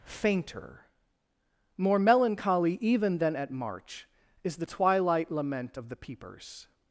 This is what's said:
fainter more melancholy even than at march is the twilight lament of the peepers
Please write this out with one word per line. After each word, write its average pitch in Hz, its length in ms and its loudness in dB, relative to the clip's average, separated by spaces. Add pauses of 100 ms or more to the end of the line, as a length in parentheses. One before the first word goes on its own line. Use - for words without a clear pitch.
fainter - 800 -4 (920)
more 196 220 2
melancholy 196 800 4
even 214 360 2
than 160 180 0
at 135 160 -6
march 113 560 -10 (360)
is 175 140 -6
the 165 80 -6
twilight 185 640 2
lament 135 480 -4
of 120 120 -12
the 120 80 -10
peepers - 720 -16 (220)